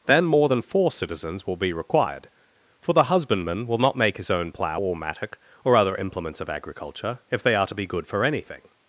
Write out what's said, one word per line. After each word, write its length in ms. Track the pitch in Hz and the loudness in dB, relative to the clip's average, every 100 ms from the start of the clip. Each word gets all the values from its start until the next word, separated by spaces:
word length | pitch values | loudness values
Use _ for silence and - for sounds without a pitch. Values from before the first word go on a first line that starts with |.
Then 200 | - 147 | 4 4
more 240 | 175 151 147 | 6 4 4
than 140 | 123 | 2
four 300 | - 196 180 | 2 0 2
citizens 540 | - 87 82 82 95 - | 0 -6 -6 -6 -6 -6
will 100 | 90 | -2
be 180 | 92 | -2
required; 560 | 82 - 160 95 69 - _ _ _ _ _ | -2 0 0 0 -4 -16 _ _ _ _ _
for 120 | - | 2
the 100 | 165 | 2
husbandman 640 | 135 180 147 101 85 90 120 | 4 2 2 -2 0 -4 -2
will 100 | 117 | 2
not 180 | 131 127 | 2 4
make 220 | 110 - | 0 0
his 120 | - | -2
own 220 | 90 85 | -2 -2
plough 320 | - 87 80 | -4 -4 -2
or 180 | 98 85 | -4 -4
mattock, 420 | 78 - 107 - _ _ | -6 -8 -10 -12 _ _
or 120 | 131 120 | 4 4
other 180 | 98 95 | 4 0
implements 440 | 95 90 82 78 | -6 -6 -8 -8
of 80 | 78 | -8
agriculture, 720 | 76 80 - 76 - 104 123 _ | -8 -10 -12 -14 -8 -8 -8 _
if 120 | 123 | -2
they 120 | 123 | 2
are 120 | 104 98 | 2 0
to 80 | |
be 120 | 98 92 | -4 -4
good 200 | 90 78 | -6 -4
for 180 | 101 | -2
anything. 380 | 131 131 - 71 _ _ | 0 -2 -8 -20 _ _